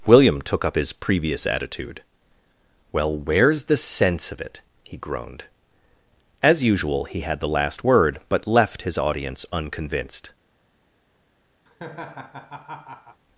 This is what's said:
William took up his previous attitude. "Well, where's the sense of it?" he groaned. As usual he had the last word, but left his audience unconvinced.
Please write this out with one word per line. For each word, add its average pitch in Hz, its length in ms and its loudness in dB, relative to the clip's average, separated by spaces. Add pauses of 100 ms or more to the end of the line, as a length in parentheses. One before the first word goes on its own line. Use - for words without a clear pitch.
William 110 360 8
took - 240 -4
up 80 100 -2
his 73 180 0
previous 78 520 0
attitude. - 560 -6 (920)
"Well, 78 200 0
where's 92 520 2
the 151 100 2
sense - 560 0
of - 80 -14
it?" - 220 -12 (200)
he - 140 -14
groaned. 62 480 -10 (960)
As 151 220 4
usual 78 400 2
he 87 180 -8
had 78 200 -4
the 76 120 -2
last 73 300 -2
word, 98 460 4
but - 180 0
left 110 360 2
his 90 140 -4
audience 71 540 -4
unconvinced. 76 800 -6 (3000)